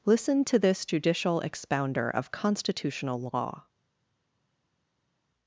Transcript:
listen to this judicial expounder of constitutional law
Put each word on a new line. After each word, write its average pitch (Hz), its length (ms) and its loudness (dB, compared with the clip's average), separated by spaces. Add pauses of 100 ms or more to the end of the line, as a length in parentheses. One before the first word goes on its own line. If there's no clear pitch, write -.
listen 277 420 4
to - 120 2
this 190 300 2
judicial 165 560 0
expounder 135 680 -2
of - 220 -4
constitutional 135 1040 -2
law 123 300 -6 (1800)